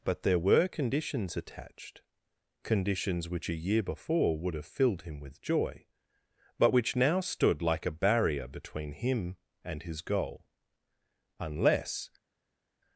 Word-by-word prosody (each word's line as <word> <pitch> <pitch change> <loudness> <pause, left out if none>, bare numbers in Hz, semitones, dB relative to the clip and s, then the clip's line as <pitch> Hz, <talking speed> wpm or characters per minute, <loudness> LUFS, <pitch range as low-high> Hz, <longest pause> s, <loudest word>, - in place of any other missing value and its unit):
But - - -2
there 90 -2 +4
were 100 - +6
conditions 135 - -2
attached - - -11 0.6
conditions 95 -4 0
which 85 -1 -4
a 85 - -1
year 95 +8 +1
before 110 - 0
would 90 +2 -3
have 75 0 -7
filled 120 -10 +1
him 80 -3 -10
with 70 -1 -14
joy, - - -1 0.7
but - - +6
which 125 0 +3
now 150 +9 +4
stood 180 - +1
like 80 +1 +1
a - - 0
barrier 80 - +2
between 75 +2 -8
him 110 - -2 0.3
and 80 -4 -7
his 80 -2 -6
goal, 100 +2 -3 0.9
unless... 75 -1 +1
90 Hz, 135 wpm, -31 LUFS, 80-115 Hz, 0.9 s, were